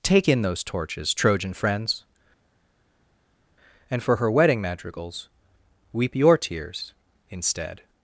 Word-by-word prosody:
Take 195 -1 +5
in 135 -6 +5
those 90 -4 -2
torches, - - -3
Trojan 95 -2 +1
friends, 105 +2 -1 1.9
and 125 -2 -3
for 120 0 +3
her 115 -2 0
wedding 150 -3 +5
madrigals 85 -2 -9 0.6
weep 125 +3 -1
your 160 +5 +7
tears 80 - -7 0.4
instead. 90 -2 -3
110 Hz, 110 wpm, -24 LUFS, 90-130 Hz, 1.9 s, your